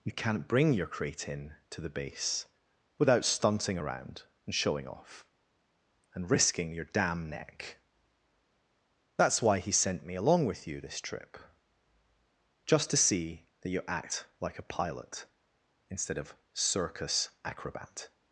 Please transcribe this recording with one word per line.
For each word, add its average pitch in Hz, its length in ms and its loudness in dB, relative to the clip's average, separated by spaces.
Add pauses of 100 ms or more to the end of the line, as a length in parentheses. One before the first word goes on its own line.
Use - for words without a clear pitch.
You 110 80 -4
can't 107 360 -2
bring 143 260 6
your 87 140 0
crate - 420 -6
in 73 240 -8 (160)
to - 100 -10
the 80 100 -6
base - 580 -6 (500)
without 127 260 6
stunting 104 540 2
around 65 460 -6 (240)
and - 80 -6
showing 71 320 0
off - 400 -16 (880)
and 90 160 -6
risking 90 420 2
your 82 120 -6
damn 85 440 0
neck. - 520 -12 (1400)
That's 170 240 6
why 104 160 6
he 98 140 -2
sent 90 340 2
me 90 80 -8
along 143 320 4
with 90 220 -2
you 71 120 -6
this 69 200 -10
trip. - 380 -12 (1300)
Just - 280 4
to 147 40 2
see 82 500 0 (160)
that 95 80 -4
you 90 180 -2
act - 400 -6 (120)
like 87 200 -4
a - 80 -18
pilot 71 580 -4 (640)
instead 82 280 -4
of 73 180 -10 (180)
circus - 760 0 (140)
acrobat." - 680 -10 (220)